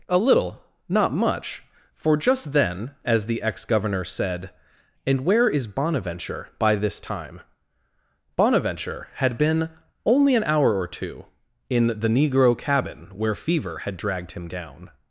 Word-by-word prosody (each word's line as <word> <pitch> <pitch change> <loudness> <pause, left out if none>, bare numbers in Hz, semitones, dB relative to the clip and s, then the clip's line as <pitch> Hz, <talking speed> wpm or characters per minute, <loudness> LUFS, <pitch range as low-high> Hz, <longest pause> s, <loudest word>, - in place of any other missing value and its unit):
A 180 - +4
little; 270 - +3 0.2
not - - +2
much; - - -2 0.3
for 155 -1 +2
just 250 - +1
then, 125 -2 +1
as 115 -3 +2
the 115 0 -2
ex 110 - -2
governor 105 -4 0
said, 95 +1 -2 0.6
"And 135 0 +1
where 230 +5 +5
is 140 - -1
Bonaventure 105 - -3
by 110 -1 +4
this 105 0 -1
time?" - - -8 0.9
Bonaventure - - +1
had 130 -3 0
been 160 +2 +2 0.4
only 275 +2 +5
an 225 - +3
hour 150 - +3
or 90 -2 -2
two 95 - -8 0.4
in 120 -1 +3
the 115 -1 -1
negro 130 0 +4
cabin 140 -2 -2
where 110 +2 -1
fever 165 +4 -2
had 100 -2 -6
dragged 90 -2 -4
him 85 -1 -9
down. 85 -6 -10
120 Hz, 145 wpm, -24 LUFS, 100-150 Hz, 0.9 s, where